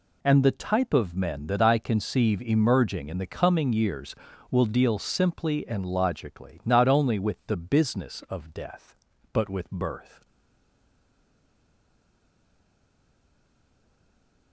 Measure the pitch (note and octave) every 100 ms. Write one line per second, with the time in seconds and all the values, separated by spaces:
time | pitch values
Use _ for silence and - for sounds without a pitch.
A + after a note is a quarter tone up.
0 | _ _ C#3 C#3 C3+ - - A3+ B3+ C3+
1 | F#2+ F2 F2+ C#2+ D2+ G2 A2+ A#2 - G#2+
2 | - C3+ A2+ G2+ A2+ A2 A2 C3 A#2+ F2+
3 | C#2+ F2+ F#2 - F3+ F3 C#3 A2 A2 C#2
4 | - - - - - B2 A2+ A2+ B2+ G#2
5 | - - F3+ - D#3+ D3+ C3+ A2 F#2 F#2
6 | F#2 E2+ D2 - - E2 A2+ A#2+ B2 C#3+
7 | C#3 G#2+ G#2 F#2+ - F#2+ E2+ C#3+ D#3 G2+
8 | D2 - - F#2 D#2+ E2 D2 - _ _
9 | _ _ _ A2+ G#2 F#2+ - F#2 E2+ C#2
10 | - - _ _ _ _ _ _ _ _
11 | _ _ _ _ _ _ _ _ _ _
12 | _ _ _ _ _ _ _ _ _ _
13 | _ _ _ _ _ _ _ _ _ _
14 | _ _ _ _ _